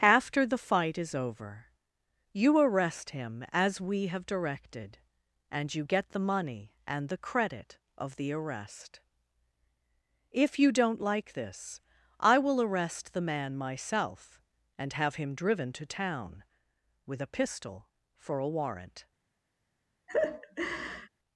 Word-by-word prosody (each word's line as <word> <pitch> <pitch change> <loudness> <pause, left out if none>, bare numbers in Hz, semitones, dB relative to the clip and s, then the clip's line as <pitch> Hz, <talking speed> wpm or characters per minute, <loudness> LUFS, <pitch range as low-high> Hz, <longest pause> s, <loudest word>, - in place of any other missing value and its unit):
After 250 +6 +8
the 260 - +1
fight 175 -8 +2
is 170 -2 -4
over 115 -4 -6 0.7
you 275 +10 +6
arrest 190 - +4
him 125 -4 -8
as 190 +2 +3
we 195 +1 -1
have 185 0 -5
directed, 140 - -5 0.5
and 145 0 -3
you 155 - -1
get 190 +6 +1
the 200 -1 -2
money 135 - -2
and 145 0 -3
the 185 - -3
credit 225 +2 -2 0.2
of 135 -1 -7
the 140 +1 -3
arrest. 145 -9 -7 1.3
If 280 +3 +3
you 280 0 +9
don't 230 -3 +4
like 205 0 -1
this, - - -9 0.4
I 230 +4 +9
will 275 -2 +4
arrest 185 -7 -1
the 180 -2 -2
man 140 -3 -3
myself, 135 +11 -4 0.4
and 135 0 -6
have 150 0 +1
him 140 -3 -5
driven 165 - 0
to 155 - -10
town, 135 - -5 0.6
with 135 0 -7
a 140 - -7
pistol 105 - -4 0.2
for 140 - -5
a 135 - -1
warrant." 145 - -5
160 Hz, 130 wpm, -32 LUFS, 135-205 Hz, 1.3 s, you